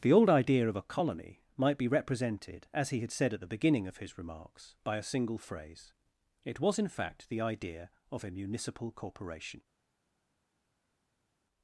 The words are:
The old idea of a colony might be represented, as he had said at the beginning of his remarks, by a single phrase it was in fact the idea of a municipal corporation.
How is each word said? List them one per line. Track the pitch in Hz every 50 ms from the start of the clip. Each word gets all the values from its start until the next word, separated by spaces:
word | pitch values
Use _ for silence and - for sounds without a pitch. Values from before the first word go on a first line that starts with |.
The | - 123 151
old | 214 233 196
idea | 165 139 120 - 135 127 117
of | 113 95
a | 101
colony | - - - - 180 143 95 80 82 87 92 _ _ _ _
might | - 160 143 143
be | - 127
represented, | 117 139 143 - - 135 113 127 117 107 98 - - - - - _ -
as | 151 139 -
he | 139 113
had | 120 113
said | - - 147 127 107
at | -
the | 92 87 113
beginning | 104 - 160 151 117 95
of | 92 - -
his | 104 92 - -
remarks, | 87 85 82 80 82 - _ - - - _ _
by | _ - 107
a | 107 101
single | - - 131 120 110 113 107
phrase | - - 98 80 78 78 80 - - - _ _ _ _ _ _ _ _ _ _
it | _ - - -
was | 143 202 196 -
in | 208 180
fact | - - 95 82 - - - _
the | 113 110
idea | 113 113 113 107 - 90 82 82 87 - _ _ _ _
of | 131 120 -
a | 98
municipal | 90 95 98 98 107 113 - - - - 117 117
corporation. | - - - 98 - - 101 87 82 78 - - - - _ _ _ _ _ _ _ _ _ _ _ _ _ _ _ _ _ _ _ _ _ _ _ _ _ _ _ _ _ _ _ _ _ _ _ _ _ _ _ _